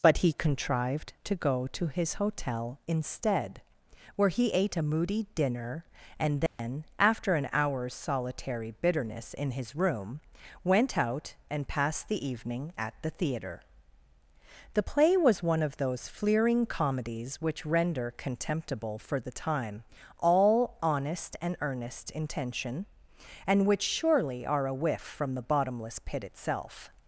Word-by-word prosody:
But 160 -3 +8
he 175 -3 +5
contrived 140 -2 0
to 200 - 0
go 130 -7 +1
to 175 - -1
his 160 +2 -1
hotel 125 - -3
instead, 165 +6 -1 0.5
where 200 -1 +5
he 240 +4 +2
ate 195 +2 +2
a 165 - +1
moody 170 +8 0
dinner, 130 +1 -2 0.3
and 145 -2 +1
then, 135 -1 -3
after 205 -2 +5
an 140 -4 0
hour's 135 -4 +1
solitary 125 -3 -4
bitterness 120 -10 0
in 140 -1 -3
his 130 +1 -7
room, 145 - -1 0.4
went 200 +8 +4
out 125 +6 -1
and 145 -1 -3
passed 145 +1 0
the 210 -8 -2
evening 125 +4 -5
at 110 0 -4
the 160 - -1
theatre. 140 -11 -3 1.1
The 210 - +3
play 305 - +5
was 250 - +5
one 165 -2 +2
of 150 0 -2
those 130 -3 -2
fleering 225 +3 +3
comedies 130 - -3
which 160 -1 -3
render 165 -7 +1
contemptible 125 -5 -4
for 140 - -3
the 125 +1 -8
time 115 -7 -3 0.4
all 205 +8 +6
honest 155 +1 -1
and 175 +1 -2
earnest 125 -4 -4
intention, 145 0 -4 0.6
and 195 0 +5
which 205 -1 +4
surely 245 - +2
are 145 -2 +1
a 135 - -2
whiff 155 +3 0
from 140 -3 -4
the 125 - -4
bottomless 125 -5 -1
pit - - -6
itself. - - -6
150 Hz, 140 wpm, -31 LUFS, 125-175 Hz, 1.1 s, But